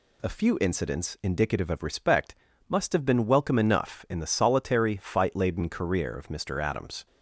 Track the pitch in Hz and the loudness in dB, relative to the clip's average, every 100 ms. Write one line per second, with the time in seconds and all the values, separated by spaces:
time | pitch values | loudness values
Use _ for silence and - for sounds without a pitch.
0 | _ _ - - 226 226 95 85 82 71 | _ _ -8 0 0 2 0 0 -4 -4
1 | - - 98 87 110 92 82 80 78 - | -6 -4 -4 2 2 2 -2 -4 -4 -4
2 | - 107 - - _ _ _ 185 - 175 | 2 2 0 -20 _ _ _ -4 0 -2
3 | 131 123 110 135 143 123 107 101 - - | 2 2 4 2 4 2 4 2 0 -14
4 | - 90 78 - 110 131 - 120 113 104 | -10 -8 -4 2 2 2 2 0 2 -2
5 | - 95 95 - 92 85 85 - 87 92 | -4 0 0 2 0 0 -4 -4 -2 0
6 | 67 64 - 76 - 67 73 - 50 - | -2 -6 -10 -10 -6 -4 -2 -4 -10 -16
7 | - _ | -18 _